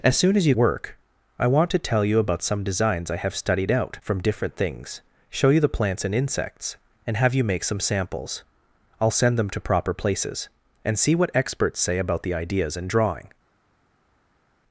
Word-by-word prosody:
As 130 0 +5
soon 190 +2 +5
as 195 -6 +4
you 135 - +6
work, 120 -2 +1 0.4
I - - +2
want 155 +7 +4
to 180 - +2
tell 110 -9 0
you 105 +2 +3
about 90 -5 0
some 100 -2 -1
designs 95 -3 0
I 85 - -2
have 95 +2 -4
studied 95 -1 0
out - - -1
from 100 -3 -3
different 105 +3 -2
things, - - -5 0.3
show - - +2
you 150 +4 +6
the 145 - +4
plants 100 -4 -2
and 95 0 -2
insects, 130 +4 -2 0.3
and 115 - -2
have 125 +2 +3
you 130 -2 +2
make 95 -4 -1
some 105 - -1
samples. 95 -1 -3 0.6
I'll 110 0 +3
send 120 0 +3
them 105 -3 0
to - - -5
proper - - 0
places, - - -3 0.3
and 110 -1 -1
see 155 +8 +5
what 175 0 +2
experts 130 +1 0
say 90 +1 +2
about 90 -3 -2
the 90 - -3
ideas 90 +3 -2
and 90 +1 -7
drawing. 110 0 0
110 Hz, 195 wpm, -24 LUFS, 95-125 Hz, 0.6 s, you